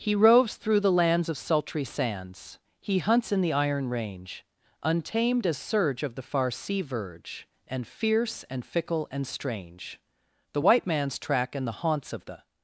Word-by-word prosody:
He 210 -1 +1
roves 225 +3 +7
through 215 -2 +2
the 200 -1 +3
lands 170 -1 +3
of 160 - -2
sultry 150 +2 -1
sands, 100 -7 -5 0.2
He 195 -2 -1
hunts 225 +6 +2
in 200 -2 +2
the 170 -3 +1
iron 140 -1 +1
range, 100 -7 -6 0.4
Untamed 225 +10 +1
as 160 -6 0
surge 170 - 0
of 140 -6 -4
the 130 - -8
far 130 -1 0
sea 195 - -3
verge, 105 - -8 0.2
And 130 -2 -5
fierce 220 - -1
and 125 -2 -7
fickle 165 -2 -2
and 140 0 -4
strange. 95 -11 -7 0.5
The 145 - 0
white 230 +10 +5
man's 145 -6 -1
track 130 -3 -1
and 135 -3 -3
the 115 +9 -7
haunts 155 -4 -1
of - - -7
the - - -14
150 Hz, 175 wpm, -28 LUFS, 125-195 Hz, 0.5 s, roves